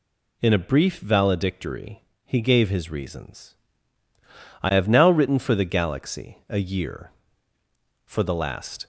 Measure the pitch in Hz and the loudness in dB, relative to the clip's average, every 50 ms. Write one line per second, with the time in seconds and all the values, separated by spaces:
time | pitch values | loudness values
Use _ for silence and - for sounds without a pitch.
0 | _ _ _ _ _ _ _ _ - 113 107 95 87 - 131 147 180 190 - - | _ _ _ _ _ _ _ _ 2 2 2 2 2 2 2 2 2 2 -2 -6
1 | - 104 107 101 98 98 92 85 95 92 - _ - 78 65 53 50 - 107 - | -2 0 2 2 4 2 2 0 -2 -4 -4 _ -10 -8 -8 -8 -10 -14 -16 -18
2 | _ _ _ _ _ _ - 123 110 127 127 120 113 90 101 92 80 85 78 73 | _ _ _ _ _ _ -4 -2 2 2 4 4 4 2 0 -4 -4 -4 -8 -10
3 | 67 67 - - 50 50 - - - - _ _ _ _ _ _ _ _ _ _ | -10 -10 -14 -16 -16 -18 -20 -20 -20 -20 _ _ _ _ _ _ _ _ _ _
4 | _ _ _ _ _ _ - - - - - - - 92 95 98 92 104 113 131 | _ _ _ _ _ _ -20 -20 -20 -20 -14 -6 -2 2 2 2 2 4 6 6
5 | 160 185 175 156 143 - 139 131 - - 113 98 98 85 - 87 85 80 71 69 | 6 6 6 4 2 2 0 -2 0 0 0 0 0 -2 -2 -2 -2 -2 -4 -8
6 | - - - - 50 - - _ _ _ 113 101 98 90 95 95 82 60 50 - | -10 -12 -12 -12 -14 -16 -18 _ _ _ -6 -6 -4 -4 -4 -4 -4 -6 -8 -12
7 | - - _ _ _ _ _ _ _ _ _ _ _ _ _ _ _ _ _ _ | -18 -20 _ _ _ _ _ _ _ _ _ _ _ _ _ _ _ _ _ _
8 | _ _ - - 98 82 87 85 80 71 62 - - - - - - | _ _ -4 -4 -2 -2 -2 -2 -2 -4 -6 -8 -12 -14 -14 -14 -14